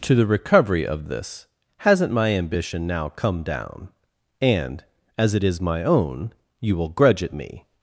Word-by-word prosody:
To 135 - +3
the 120 -2 +5
recovery 105 - +3
of 75 -1 -6
this - - -9 0.3
hasn't 185 - +3
my 110 -2 +2
ambition 85 -2 -3
now 85 -3 -4
come 80 +2 -3
down; - - -8 0.5
and, 90 - 0 0.3
as 110 -1 +2
it 105 -2 0
is 95 -2 0
my 85 -2 -2
own, 110 - 0 0.3
you 105 -4 -1
will 85 -2 -4
grudge 80 - +4
it - - -7
me." - - -13
95 Hz, 170 wpm, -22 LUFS, 85-110 Hz, 0.5 s, the